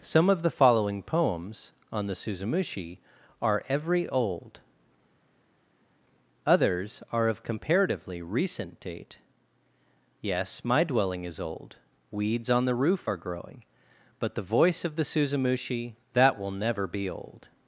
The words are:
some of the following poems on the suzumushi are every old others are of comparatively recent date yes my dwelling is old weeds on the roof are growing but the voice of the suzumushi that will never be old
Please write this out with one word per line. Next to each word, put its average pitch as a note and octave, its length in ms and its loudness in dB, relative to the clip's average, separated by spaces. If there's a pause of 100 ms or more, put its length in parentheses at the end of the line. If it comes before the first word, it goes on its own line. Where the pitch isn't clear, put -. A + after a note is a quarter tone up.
some F3 280 4
of F3 100 2
the E3 80 2
following G#2+ 540 4
poems G#2+ 680 -2 (180)
on G#2 160 -2
the G2 80 -2
suzumushi G2 840 -4 (420)
are G#2 300 0
every E3 400 0
old A2 500 -4 (1900)
others G#2 560 2 (100)
are A#2 160 2
of A2 140 -2
comparatively A2 800 -2
recent G2 580 -4
date - 380 -10 (1040)
yes F#2 420 -2
my B2+ 200 2
dwelling G2 400 0
is F2 140 -8
old E2+ 380 -8 (340)
weeds A2 380 -2
on B2 160 4
the B2+ 100 2
roof C#3+ 360 0
are G2+ 80 -2
growing F2 480 -10 (560)
but A2 160 -2
the F#2+ 120 -6
voice D3+ 360 4
of D#3 100 -4
the D#3+ 80 -2
suzumushi B2+ 920 0 (180)
that B2+ 260 6
will G2 140 -4
never G2+ 340 -2
be G2 240 -4
old - 380 -12 (200)